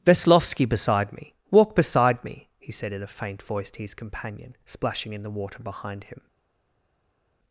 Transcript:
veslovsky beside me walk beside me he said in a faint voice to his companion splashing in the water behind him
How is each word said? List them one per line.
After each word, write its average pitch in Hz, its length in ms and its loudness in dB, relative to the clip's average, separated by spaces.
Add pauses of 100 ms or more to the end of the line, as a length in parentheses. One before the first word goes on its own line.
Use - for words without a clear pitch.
veslovsky 170 640 6
beside 107 460 0
me - 220 -20 (160)
walk 214 240 6
beside 123 480 4
me - 340 -14
he - 140 -14
said 110 200 -6
in 98 120 -8
a 101 40 -10
faint 98 360 -10
voice 101 260 -6
to - 140 -12
his 104 100 -10
companion 110 600 -12 (100)
splashing - 480 -6
in 104 80 -10
the 104 80 -10
water 104 320 -8
behind 101 440 -10
him - 160 -18 (1300)